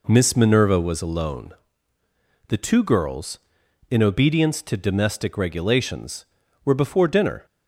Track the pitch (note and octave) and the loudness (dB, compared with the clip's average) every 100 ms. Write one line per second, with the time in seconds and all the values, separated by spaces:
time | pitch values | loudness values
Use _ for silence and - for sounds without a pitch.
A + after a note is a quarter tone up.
0 | - A#2 B2+ B2 A2+ G#2+ G#2 F#2 E2+ E2 | 4 4 4 2 4 6 4 2 0 -4
1 | E2+ E2 D#2+ C2 G#1 - _ _ _ _ | -4 -4 -6 -8 -14 -20 _ _ _ _
2 | _ _ _ _ _ A2 - A#3 G3 G#2+ | _ _ _ _ _ -6 0 0 2 0
3 | D2 C2 - - _ _ _ _ _ A#2 | 0 -8 -12 -16 _ _ _ _ _ 2
4 | G#2+ F#2+ C#3+ D#3+ D#3 D3+ - G2+ G2 F#2+ | 2 4 2 2 0 -2 -8 -4 -2 0
5 | G#2 - G#2 - F2 E2 F2+ B2+ - C2+ | -2 -2 -6 -4 -6 -4 0 0 -2 -10
6 | A#1+ - _ _ _ _ - C3+ C#3+ F#3+ | -12 -16 _ _ _ _ -2 0 0 0
7 | F3 G3 D#3 A#1 _ _ | 2 2 0 -6 _ _